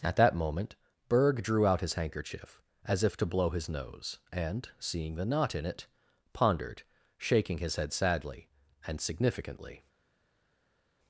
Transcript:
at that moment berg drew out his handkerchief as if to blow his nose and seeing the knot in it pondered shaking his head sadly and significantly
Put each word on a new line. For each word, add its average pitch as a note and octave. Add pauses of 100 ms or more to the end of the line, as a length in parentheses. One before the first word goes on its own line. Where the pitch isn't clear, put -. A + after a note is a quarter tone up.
at F2
that A#2
moment E2 (340)
berg B2+
drew A2
out F#2
his E2+
handkerchief - (240)
as G2
if G#2
to G2+
blow F2
his E2
nose C#2 (120)
and F2+
seeing D#2+
the F2+
knot C#3
in D#2
it - (460)
pondered D#2 (360)
shaking G#2
his E2
head D2+
sadly D#2 (380)
and D#2+
significantly - (1300)